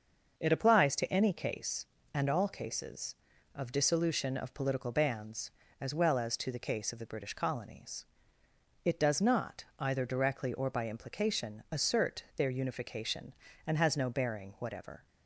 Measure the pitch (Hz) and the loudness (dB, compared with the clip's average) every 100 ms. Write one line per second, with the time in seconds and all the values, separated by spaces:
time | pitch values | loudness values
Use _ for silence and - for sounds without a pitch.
0 | _ _ _ _ 156 156 220 220 143 - | _ _ _ _ 2 4 8 8 6 2
1 | - 190 214 - - - - - - _ | 0 2 2 2 -4 -4 -6 -8 -10 _
2 | _ 143 139 156 202 - - - - - | _ -2 2 2 0 -2 -6 -6 -8 -10
3 | - - _ _ _ - 123 143 135 165 | -10 -12 _ _ _ -8 -4 0 2 4
4 | 170 156 131 131 - - 139 131 123 117 | 2 0 -2 -2 -4 -2 0 0 0 2
5 | 151 110 107 110 - _ _ _ 135 151 | 2 0 -8 -10 -12 _ _ _ -6 2
6 | 170 131 117 - - 120 - 110 - 113 | 2 4 0 -2 -4 -4 -2 -2 -2 -6
7 | 113 110 - - 165 135 98 71 - - | -8 -8 -8 -2 -2 -2 -8 -16 -14 -14
8 | - _ _ _ _ _ _ _ 175 160 | -14 _ _ _ _ _ _ _ -2 4
9 | 147 147 214 240 - - - _ 135 135 | 4 4 4 2 0 -12 -20 _ -2 0
10 | 123 127 135 131 131 - 131 127 113 113 | 0 2 0 0 -4 -2 -2 -2 -4 -6
11 | - - 214 - 107 107 - 151 - 233 | -10 -2 0 0 -6 -10 -8 -2 0 2
12 | 175 - - - 139 127 131 - 120 113 | 2 -2 -12 0 0 2 -2 -4 -8 -6
13 | 110 - - - - - - 156 165 147 | -6 -6 -8 -18 -20 -12 -2 2 4 4
14 | 127 120 123 107 95 - 117 98 - 71 | 0 0 0 -2 -10 -8 -6 -6 -10 -16
15 | _ _ | _ _